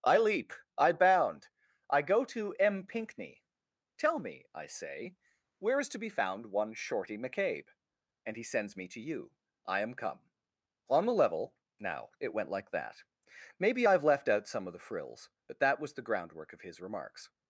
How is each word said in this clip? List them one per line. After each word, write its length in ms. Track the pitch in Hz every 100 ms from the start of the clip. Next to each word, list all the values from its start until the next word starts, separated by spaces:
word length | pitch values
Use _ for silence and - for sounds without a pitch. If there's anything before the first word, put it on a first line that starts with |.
I 140 | - 185
leap, 360 | 220 190 - - _ -
I 140 | 156
bound! 560 | 165 185 185 120 76 - _ _ _ _
I 140 | 143
go 240 | 147 208
to 300 | 269 233 208 -
M. 280 | 202 196 185
Pinckney. 560 | 233 220 - 170 - _ _ _ _ _ -
'Tell 220 | 302 311
me,' 260 | 123 67 _
I 140 | - 73
say, 480 | - 76 71 120 180 _ _ _ _
'where 200 | 208 277
is 80 | 277
to 100 | 214
be 100 | 220
found 380 | - 98 98 113
one 260 | 101 107
Shorty 440 | 110 - 117 95 107
McCabe?' 520 | 127 - 190 78 - _ _ _ _ _
And 100 | 110
he 80 | 110
sends 320 | 113 120 104
me 140 | 95 92
to 100 | -
you. 380 | 127 143 - _ _ _
I 140 | - 95
am 160 | 107
come." 360 | 123 101 - _ _ _ _ _ _ _
On 160 | 143
the 80 | 220
level, 420 | 226 117 82 - _ _ _
now, 300 | 101 73 53 _
it 140 | 131
went 180 | 92 76
like 200 | 98 -
that. 340 | 85 58 - _ _ _ - - _
Maybe 300 | 190 254 226
I've 180 | 185
left 240 | 147 139 -
out 200 | 104 -
some 180 | 113 90
of 80 |
the 60 | 87
frills, 500 | - 87 67 58 - _ -
but 140 | -
that 200 | 139 135
was 140 | 147
the 140 | - 113
groundwork 440 | 101 82 80 78
of 100 | 87
his 180 | 95 82
remarks. 500 | 92 101 58 - - _